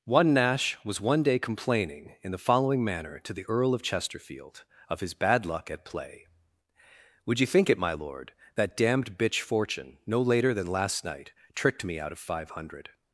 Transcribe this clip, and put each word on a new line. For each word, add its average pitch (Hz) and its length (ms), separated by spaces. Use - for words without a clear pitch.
One 151 280
Nash 127 480
was 104 160
one 131 240
day 131 160
complaining 101 840
in 95 100
the 92 60
following 131 440
manner 82 360
to - 160
the 92 160
Earl 127 240
of 117 80
Chesterfield, - 800
of - 140
his 87 100
bad 110 320
luck 82 260
at 78 140
play." - 420
Would 117 120
you 127 80
think 185 220
it, 110 100
my 87 140
lord, 71 400
that 104 240
damned 120 400
bitch 113 240
fortune, 71 640
no 117 160
later 123 320
than 92 140
last 95 360
night, 73 300
tricked - 300
me 85 160
out 76 140
of - 40
five 80 340
hundred. 78 360